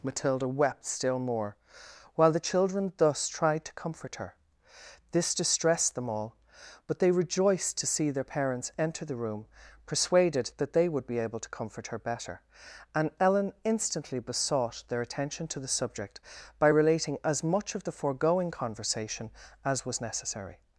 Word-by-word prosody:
Matilda 135 -1 -1
wept 135 +4 0
still 130 -1 0
more 110 -5 -3 0.6
while 160 0 +8
the 170 - +1
children 190 +3 +1
thus 150 -4 +4
tried 160 -1 +1
to - - -10
comfort 165 -1 -9
her. - - -10 0.8
This 170 -1 +3
distressed 165 -1 +4
them 125 -1 -5
all; 110 0 -5 0.5
but - - -3
they 185 -2 +5
rejoiced 180 +1 +2
to - - 0
see 155 -2 +2
their 135 -2 -2
parents 130 -2 -3
enter 160 +1 -2
the 140 -4 -6
room, 110 -2 -6 0.4
persuaded 170 -5 +3
that 145 - -3
they 170 +1 +5
would 140 -5 -3
be 120 -1 -3
able 115 0 -4
to - - -10
comfort 115 0 -9
her 115 - -7
better, 115 +2 -7 0.5
and 155 -1 +1
Ellen 195 +1 +4
instantly 205 -11 -1
besought 125 +1 -1
their 120 0 -2
attention 140 +5 -5
to 145 - -5
the 135 - -10
subject 115 -5 -2 0.4
by 150 - +7
relating 155 -1 +4
as 155 0 +1
much 200 +6 0
of 200 - -7
the 175 - -4
foregoing 160 +5 +1
conversation 110 -4 -4 0.3
as 135 -3 -1
was 125 -2 -3
necessary. - - -6
145 Hz, 160 wpm, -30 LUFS, 125-170 Hz, 0.8 s, while